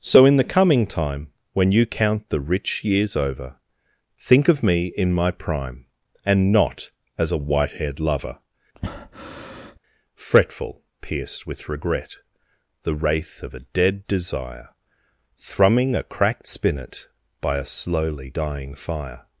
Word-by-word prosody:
So, 130 - +9
in 140 +1 +7
the 130 - +1
coming 155 - +5
time, 75 -5 -4 0.3
when 95 0 +3
you 115 +4 +5
count 110 -1 -1
the - - -1
rich 90 +8 -2
years 100 0 +1
over, 65 -1 -4 0.6
Think 135 +3 +5
of 155 -5 +5
me 90 -4 +1
in 90 -3 +1
my 90 +1 +1
prime, 65 -7 -6 0.4
and 100 -1 +3
not 105 -1 +2 0.3
as - - 0
a - - -1
white 75 0 0
haired 70 0 -5
lover, 75 -3 -3 1.8
Fretful, - - +1 0.2
pierced - - -5
with - - -9
regret, 75 -1 -4 0.6
the 80 - -2
wraith 80 +1 -2
of - - -10
a 65 0 -12
dead 95 - 0
Desire 65 -11 -4 0.7
Thrumming 125 +7 +3
a - - 0
cracked - - -1
spinet 65 -4 -3 0.3
by 70 0 -1
a 70 - -5
slowly 80 -6 -3
dying 70 -3 -5
fire. 70 -4 -8
85 Hz, 135 wpm, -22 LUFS, 70-100 Hz, 1.8 s, So